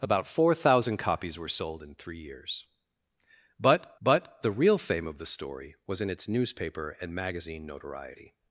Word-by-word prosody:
About - - +2
four 165 +1 +4
thousand 125 -8 +4
copies 85 -3 -3
were 85 -1 -10
sold 80 -1 -3
in 75 -1 -17
three 85 +3 -13
years; 80 - -8 0.9
but - - +4
but - - +2
the 115 - +2
real 160 - +5
fame 85 - -3
of 75 -2 -10
the 80 - -11
story - - -5
was 95 +2 -5
in 100 - -2
its 90 +2 -4
newspaper 105 -9 -3
and 85 -2 -8
magazine 85 -4 -6
notoriety. 75 -2 -13
90 Hz, 170 wpm, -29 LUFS, 80-115 Hz, 0.9 s, real